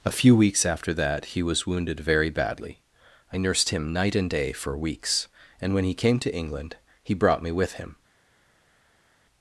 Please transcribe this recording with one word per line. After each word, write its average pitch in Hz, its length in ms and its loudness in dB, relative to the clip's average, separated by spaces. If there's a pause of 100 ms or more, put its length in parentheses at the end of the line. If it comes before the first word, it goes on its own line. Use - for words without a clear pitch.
"A - 80 -2
few 123 240 8
weeks 104 300 4
after 82 300 -2
that 73 300 -2
he - 180 -4
was 85 240 -2
wounded 87 320 -2
very 78 320 2
badly. 69 480 -6 (520)
I 92 60 -6
nursed 92 340 0
him 80 220 -2
night 95 240 0
and 92 140 2
day 69 240 -2
for 71 240 -6
weeks, - 500 -4 (320)
and 95 140 -2
when 98 100 2
he 92 100 0
came 120 260 2
to 85 140 -4
England 76 440 -8 (260)
he 107 100 -4
brought 82 300 2
me 85 80 -4
with 90 220 0
him. - 240 -14 (1400)